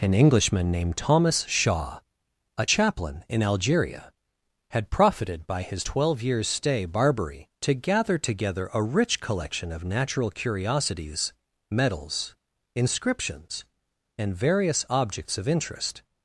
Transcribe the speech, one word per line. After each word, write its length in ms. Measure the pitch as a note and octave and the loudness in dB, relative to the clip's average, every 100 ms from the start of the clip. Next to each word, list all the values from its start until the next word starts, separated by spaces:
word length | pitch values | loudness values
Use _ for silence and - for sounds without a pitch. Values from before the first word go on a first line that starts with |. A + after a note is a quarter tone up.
An 120 | G2 | 4
Englishman 560 | F#2+ D3 A#2+ - F#2+ F2 | 8 8 8 4 2 2
named 260 | F2 F2 - | 0 0 -2
Thomas 480 | - D#3 E3+ D#3 | 2 4 4 0
Shaw, 540 | - - - E2 C#2+ - _ _ _ _ _ - | -2 0 2 0 -4 -10 _ _ _ _ _ -4
a 80 | |
chaplain 640 | A2 - G#3+ - D#2+ D2+ - | 0 2 2 0 -6 -8 -2
in 160 | A2 | 0
Algeria, 720 | G#2 G2+ G2 E3+ D#2 C2 - _ _ _ _ _ _ | 2 2 2 2 0 -6 -16 _ _ _ _ _ _
had 200 | A#2 G#2+ | -4 -2
profited 560 | - G#3 - G2 E2+ | 4 4 4 -6 -6
by 160 | - F#2 | -4 -6
his 240 | F#2 F#2+ | -4 -6
twelve 400 | - C3+ D#3 C3+ | -4 0 0 0
years' 260 | B2 A#2+ A2 | 0 0 0
stay 360 | - D3 B2+ | -2 0 -2
Barbary 640 | F2+ F#2 C#3 A2+ D#2 C2+ - _ | -2 2 4 2 -4 -8 -20 _
to 100 | - | -2
gather 460 | C3+ F3 G#3 A3 E3+ | -2 0 0 2 0
together 500 | - G2+ G#2 F#2 F#2 | -2 -2 -2 -2 -2
a 80 | A2+ | 0
rich 400 | G#2+ E3 A#3+ - | 2 2 2 -2
collection 500 | - G2 D2+ - F2 | -2 -2 -2 -6 -6
of 140 | E2 F2+ | -6 -4
natural 440 | G#2+ C#3 - A#2 | -2 -2 -2 -2
curiosities, 1040 | - B2 G2 G2 C#3+ - F2+ D2+ D#2 - _ _ _ _ | -2 -4 -2 0 0 -2 -4 -6 -6 -6 _ _ _ _
medals, 680 | G#2+ C3 F2 D2 - - _ _ _ _ | 0 0 -2 -6 -8 -8 _ _ _ _
inscriptions, 880 | - B2+ - B3 B3 - D2 - - - _ _ _ _ - | 0 0 0 -2 -2 -6 -8 -12 -14 -14 _ _ _ _ -4
and 180 | G2+ F2+ | -4 0
various 480 | C3 G3 F#3 C#3+ - | 0 2 0 -2 0
objects 480 | B2+ A#2 - - - | 0 0 -4 -8 -4
of 100 | G2+ | 0
interest. 540 | E3 - - - - _ _ | 0 -2 -8 -8 -10 _ _